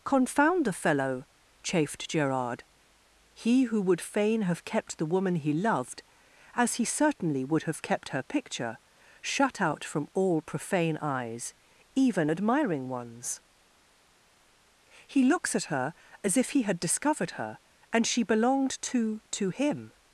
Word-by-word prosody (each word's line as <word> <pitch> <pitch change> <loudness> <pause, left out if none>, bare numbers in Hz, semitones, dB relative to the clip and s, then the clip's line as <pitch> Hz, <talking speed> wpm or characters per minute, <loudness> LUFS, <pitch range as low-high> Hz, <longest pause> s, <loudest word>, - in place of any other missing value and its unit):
"Confound 290 +5 +4
the 205 - +1
fellow," 135 -6 0 0.4
chafed 155 -6 -1
Gerard 130 -6 -1 0.7
he 245 +4 +4
who 230 -4 0
would 185 -3 +2
fain 220 +1 +1
have 175 -4 -2
kept 215 -1 -3
the 165 - -1
woman 185 +2 +1
he 150 -2 -1
loved, 220 +9 -1 0.5
as 245 -2 +3
he 235 - 0
certainly 180 - +1
would 155 +3 +1
have 160 -2 -4
kept - - -2
her 135 - -3
picture, 290 - -5 0.4
shut 275 -2 +1
out 155 -2 0
from 155 -3 -4
all 190 -5 +2
profane 160 +1 -1
eyes, 125 -5 -4 0.4
even 230 - +3
admiring 195 - +1
ones. 120 -1 -6 1.7
"He 275 -2 +3
looks 320 +1 +3
at 210 - 0
her 135 0 -2 0.3
as 200 +1 +3
if 255 - +3
he 280 -2 +3
had 200 -5 -1
discovered 185 - +1
her 110 -3 -8 0.3
and 230 0 +4
she 240 +1 +3
belonged 255 +4 +2
to 220 -3 -1
to 195 -4 -1
him. 175 - -2
185 Hz, 145 wpm, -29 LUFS, 150-240 Hz, 1.7 s, Confound